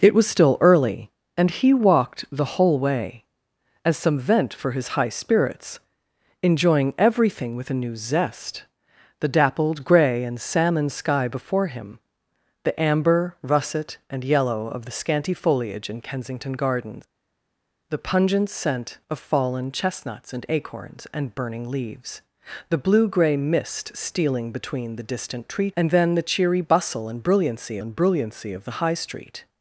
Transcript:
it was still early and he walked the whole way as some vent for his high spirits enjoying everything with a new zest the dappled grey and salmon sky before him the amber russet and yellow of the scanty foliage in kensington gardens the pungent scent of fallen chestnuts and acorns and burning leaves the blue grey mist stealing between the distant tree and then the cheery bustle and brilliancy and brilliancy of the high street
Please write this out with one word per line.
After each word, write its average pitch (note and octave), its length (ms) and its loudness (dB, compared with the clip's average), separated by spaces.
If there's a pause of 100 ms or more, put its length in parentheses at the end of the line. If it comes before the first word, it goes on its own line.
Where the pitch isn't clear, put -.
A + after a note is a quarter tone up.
it G3 140 8
was G#3+ 120 4
still D3 340 4
early C#3 500 4 (260)
and F3 140 4
he C4 240 4
walked F#3 560 2
the C#3 260 -4
whole F3 220 4
way B2+ 460 -4 (600)
as E3 120 2
some D3+ 200 0
vent C#3+ 340 2
for - 200 -6
his B2+ 180 -6
high B2 200 0
spirits - 720 -2 (640)
enjoying D#3 560 2
everything G#3 580 2
with B2 140 -8
a C3 60 -2
new B2 200 -4
zest A#2 680 -4 (560)
the D3+ 80 -2
dappled D3+ 560 2
grey C3+ 400 4
and A#2+ 180 -6
salmon E3 480 2
sky C3+ 380 -2
before F#3 400 -2
him A2+ 320 -12 (640)
the - 180 -2
amber E3 600 2
russet D3 560 -2 (100)
and C3 140 -8
yellow B2+ 460 0
of A#2 160 -8
the A#2+ 60 -10
scanty D3+ 440 -2
foliage A#2 560 -2
in A2+ 100 -8
kensington C3 520 -8
gardens B2 500 -4 (880)
the D3 80 -4
pungent F#3+ 520 0
scent - 480 -6 (100)
of D3+ 120 -8
fallen C3 500 -2
chestnuts - 640 -8
and B2 160 -8
acorns - 640 -6
and C#3 240 -6
burning A#2+ 340 -6
leaves B2 520 -8 (460)
the E3 80 0
blue G#3+ 300 4
grey E3 300 2
mist - 600 -4
stealing C3 540 -2
between A#2 460 -6
the A2+ 80 -10
distant A#2+ 440 -8
tree G3 280 -2
and E3 140 0
then E3+ 240 4
the E3+ 80 2
cheery F3+ 400 0
bustle D#3 480 0
and A#2 120 -8
brilliancy A#2+ 600 0
and A2 120 -8
brilliancy B2 600 -2
of F#2 120 -10
the B2 180 -8
high E3 120 0
street - 500 -12 (160)